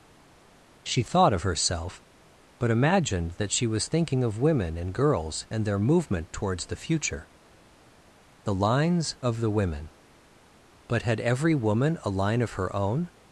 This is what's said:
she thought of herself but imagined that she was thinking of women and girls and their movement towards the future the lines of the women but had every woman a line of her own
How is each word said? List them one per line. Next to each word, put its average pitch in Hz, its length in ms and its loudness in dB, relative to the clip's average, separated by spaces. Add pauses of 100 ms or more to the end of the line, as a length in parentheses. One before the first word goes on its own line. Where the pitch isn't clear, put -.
(840)
she - 180 0
thought 170 300 4
of 85 100 0
herself 87 600 -2 (560)
but 117 120 0
imagined 113 640 2
that 101 180 -4
she - 160 0
was 110 200 -2
thinking 151 360 0
of 110 160 -2
women 117 380 2
and 90 160 -6
girls 98 560 -2
and 110 160 -2
their 101 140 0
movement 110 520 0
towards 95 360 -4
the - 80 -8
future - 540 -4 (1120)
the 104 120 -2
lines 143 680 2
of 117 200 -2
the 113 100 0
women 82 400 -2 (960)
but 117 160 0
had 110 180 0
every 131 340 2
woman 123 500 2
a 110 40 0
line 101 320 0
of 110 120 -2
her 92 220 -4
own 107 340 -2 (240)